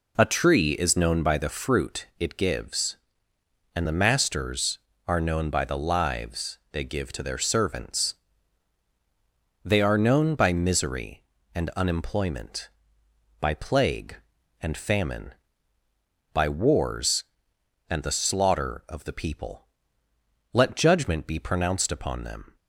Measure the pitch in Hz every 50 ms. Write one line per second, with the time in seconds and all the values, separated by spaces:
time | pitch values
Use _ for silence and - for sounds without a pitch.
0 | _ _ _ - 110 - - - - 175 170 113 78 76 73 - 90 85 - 90
1 | 85 82 82 82 76 78 76 73 73 73 - - - - 127 101 71 - _ -
2 | - _ _ _ 87 80 - - 95 92 76 57 55 - - - - - - _
3 | _ _ _ _ _ _ _ _ _ _ _ _ _ _ _ 85 85 82 78 87
4 | 98 110 127 139 - - - 73 65 64 64 - - - - - _ _ _ _
5 | _ - 87 85 80 82 80 80 80 76 71 71 65 - 71 69 73 82 85 87
6 | 85 71 62 58 57 58 62 - - - - _ _ _ - 73 69 62 - 71
7 | 67 - - - 69 71 64 64 - - - 113 107 87 - 60 52 - - -
8 | - - - _ _ _ _ _ _ _ _ _ _ _ _ _ _ _ _ _
9 | _ _ _ _ _ _ _ _ _ _ _ _ _ 90 104 104 101 101 104 107
10 | 107 117 131 151 156 160 156 - 110 92 87 85 87 90 90 - - 69 64 64
11 | 57 52 - _ _ _ _ _ _ _ _ 87 82 - - 95 92 90 85 82
12 | - - - 104 98 90 71 58 57 52 - - - - _ _ _ _ _ _
13 | _ _ _ _ _ _ _ _ - 76 78 - - - 127 139 127 87 62 53
14 | 50 - - - _ _ _ _ _ _ _ _ - 80 76 - - - 104 101
15 | 92 69 60 55 - - - _ _ _ _ _ _ _ _ _ _ _ _ _
16 | _ _ _ _ _ _ _ 78 78 76 73 80 104 139 156 101 69 60 57 57
17 | 60 - - - - _ _ _ _ _ _ _ _ _ _ _ _ _ 90 78
18 | 71 73 71 - - - - 95 98 95 87 76 69 64 58 - _ - - 82
19 | - - - - - 82 73 - - - - - _ _ _ _ _ _ _ _
20 | _ _ _ _ _ _ _ _ _ _ - 113 127 - - - - 160 185 180
21 | 135 - 82 76 - - 80 78 - - 92 90 87 87 95 95 - - 85 -
22 | - 71 64 62 58 57 53 50 - - _ _ _